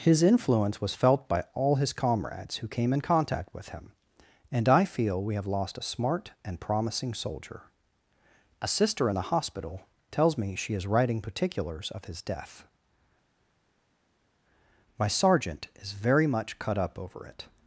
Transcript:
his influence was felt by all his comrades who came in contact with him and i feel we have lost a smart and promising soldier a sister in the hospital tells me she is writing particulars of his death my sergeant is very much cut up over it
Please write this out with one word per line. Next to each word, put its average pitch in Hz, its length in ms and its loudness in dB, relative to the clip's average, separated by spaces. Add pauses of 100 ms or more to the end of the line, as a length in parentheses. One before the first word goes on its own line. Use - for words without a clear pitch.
his 165 200 6
influence 127 580 4
was 101 140 -4
felt 131 320 4
by 87 160 0 (100)
all 135 220 2
his 135 180 -2
comrades 98 640 -2
who 113 100 -8
came 120 240 0
in 139 100 0
contact - 520 -2
with - 160 -12
him 78 220 -14 (600)
and 117 160 0
i 143 160 8
feel 104 380 -2
we 104 140 -4
have 98 100 -4
lost 98 320 -4
a - 60 -10
smart 147 480 -4 (120)
and 90 160 -8
promising 110 540 -2
soldier - 520 -8 (1000)
a 110 40 -2
sister 147 440 2
in 101 40 2
the 92 100 0
hospital 90 580 -4 (280)
tells 160 280 2
me 98 180 -2
she - 180 -6
is 95 140 -2
writing 113 340 2
particulars 95 760 -4
of - 120 -12
his 85 160 -10
death - 460 -10 (2250)
my 104 80 2
sergeant 160 680 2
is 101 160 -12
very 127 340 4
much 113 320 -2
cut 104 180 -2
up 92 220 -2
over - 260 -12
it - 200 -18 (220)